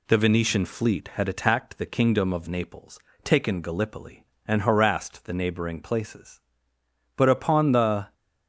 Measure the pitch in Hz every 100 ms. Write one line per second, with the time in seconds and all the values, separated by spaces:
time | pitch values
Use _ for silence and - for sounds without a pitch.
0 | - 113 110 113 113 107 90 - 117 92
1 | - - 95 - 117 120 - - 85 -
2 | 117 104 92 90 82 90 85 73 - -
3 | _ _ - 147 123 92 82 85 110 -
4 | - - _ _ - 107 104 107 110 85
5 | - - - 90 90 87 85 82 - 117
6 | 107 - - - _ _ _ _ _ _
7 | _ - 131 131 - 151 151 123 110 104
8 | 101 _ _ _